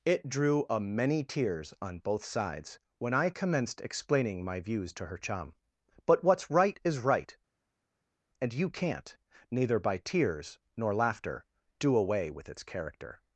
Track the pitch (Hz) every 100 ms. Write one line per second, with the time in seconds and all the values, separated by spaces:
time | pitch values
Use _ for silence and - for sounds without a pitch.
0 | - 175 139 135 147 147 - 110 101 107
1 | 127 156 135 147 113 80 78 - 98 87
2 | 98 104 - 117 98 76 76 - _ _
3 | 120 131 175 - 190 151 117 - - -
4 | - 143 117 92 92 92 92 110 90 -
5 | 85 - - 98 69 - _ _ _ -
6 | - 165 175 180 - 156 202 - 175 139
7 | 123 113 71 - _ _ _ _ _ _
8 | _ _ _ _ 123 120 180 - 175 73
9 | - - _ - _ 123 123 110 104 95
10 | - 180 120 76 - - _ - 110 101
11 | 117 107 87 65 _ _ _ _ 147 120
12 | 95 104 82 73 - - - 92 78 -
13 | - - _